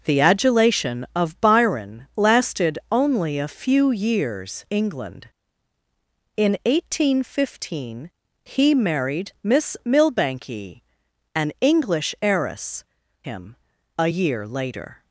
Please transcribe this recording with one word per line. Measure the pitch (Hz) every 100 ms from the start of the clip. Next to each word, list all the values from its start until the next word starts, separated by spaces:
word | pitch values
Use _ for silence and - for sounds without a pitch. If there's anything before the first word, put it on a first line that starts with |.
The | - 139
adulation | 147 196 262 226 226 - 135 120 131
of | 175 165 165
Byron | 214 220 240 131 101 110 131
lasted | - 208 240 247 - 170 147 _
only | 233 294 247 160 147
a | 147
few | - - 269 277
years | 220 214 220 131 101 95 - -
England. | 208 214 143 101 - - _ _ _ _ _ _ _ _ _ _ -
In | 208 196
eighteen | 226 311 _ - 294 262
fifteen | 254 - 277 - - 156 123 113 156 _ _ _
he | - - 285
married | 285 196 151 131 147 196 _
Miss | 202 269 - -
Milbanke, | 240 285 311 226 143 127 - 110 98 - _ _ _ _ _
an | 160 151 -
English | 277 330 240 160 - -
heiress, | 208 190 120 - - - _ _ _ _
him | 147 101 92 123 _ _ _ -
a | 165
year | 170 175 117 104
later. | 131 131 104 - - _